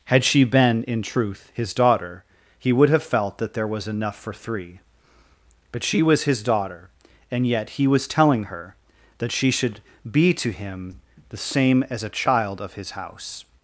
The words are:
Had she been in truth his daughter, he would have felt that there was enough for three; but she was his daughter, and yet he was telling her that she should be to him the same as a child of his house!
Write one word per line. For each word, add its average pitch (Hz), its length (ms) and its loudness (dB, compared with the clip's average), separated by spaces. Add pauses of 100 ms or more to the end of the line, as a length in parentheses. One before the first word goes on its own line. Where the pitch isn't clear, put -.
Had 127 180 4
she 139 200 4
been 120 400 4
in 117 180 -4
truth 104 520 -4
his 113 200 -6
daughter, 98 500 0 (340)
he 127 160 0
would 139 160 6
have 151 140 2
felt 104 340 -2
that 110 160 -6
there 110 140 -4
was 107 200 -6
enough 107 300 -6
for - 180 -12
three; 92 460 -10 (920)
but - 120 -8
she - 180 0
was 160 220 4
his 123 180 0
daughter, 98 480 -2 (400)
and 123 160 -2
yet 113 240 -2
he 139 160 0
was 135 220 2
telling 143 360 4
her 87 320 -14 (440)
that 120 120 -2
she 135 180 2
should 113 300 -2 (300)
be 165 240 4
to 127 160 -4
him 95 460 -10 (340)
the 107 80 -14
same 131 520 2
as 110 120 -6
a 107 80 -8
child 104 500 -2
of 101 140 -10
his 98 180 -12
house! - 520 -14 (200)